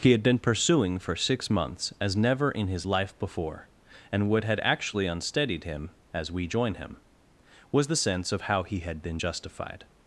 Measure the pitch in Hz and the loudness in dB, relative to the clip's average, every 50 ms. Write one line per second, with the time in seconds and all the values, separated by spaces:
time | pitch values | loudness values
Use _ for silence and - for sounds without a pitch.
0 | - 131 120 110 107 127 123 120 - 120 113 - - - 170 151 104 90 90 92 | 8 8 6 8 6 4 4 4 4 2 2 4 4 4 6 6 4 4 0 -2
1 | - - 85 - - - 131 127 - - 110 92 78 64 92 - - - - _ | -2 -4 -2 -2 0 0 0 -2 0 0 2 2 2 0 -4 -8 -8 -8 -4 _
2 | 101 101 95 107 110 120 131 131 147 139 - 101 104 92 92 87 80 95 98 95 | -2 0 2 2 2 2 2 2 0 0 0 -2 -2 -2 -2 -4 -2 0 0 0
3 | 98 95 - _ 104 92 - 92 82 78 78 - - - _ _ _ - - - | 0 -2 -4 _ -8 -6 -4 -4 -4 -4 -6 -10 -16 -20 _ _ _ -20 -20 -20
4 | - - - 101 104 101 107 110 107 110 107 - - 117 147 - - - - 104 | -10 -4 0 0 2 4 2 2 2 0 -2 0 2 0 0 0 -4 -4 -2 0
5 | 95 90 85 85 - - - 147 147 123 90 78 - 85 76 76 78 82 - _ | 0 0 -2 -4 -6 -4 -2 -2 -2 -2 -4 -6 -6 -8 -8 -6 -8 -10 -14 _
6 | _ _ - 82 80 85 87 90 87 82 - 113 123 113 90 - - - - - | _ _ -6 -6 -6 -4 -4 -4 -4 -2 -2 -2 0 -2 -4 -6 -10 -12 -14 -18
7 | _ _ _ _ _ _ _ _ _ - - - - _ - 139 147 139 160 147 | _ _ _ _ _ _ _ _ _ -20 -20 -20 -10 _ 0 0 2 2 0 0
8 | - 104 92 90 87 - 104 95 - - 104 95 90 - 104 92 82 87 82 78 | 2 0 0 0 0 -2 -4 -4 0 0 0 0 0 -2 -4 -4 -4 -6 -8 -6
9 | 78 85 82 82 87 87 82 - - - - - - - - - - _ _ _ | -6 -6 -6 -2 -4 -4 -4 -6 -12 -12 -10 -10 -10 -10 -10 -16 -18 _ _ _
10 | _ | _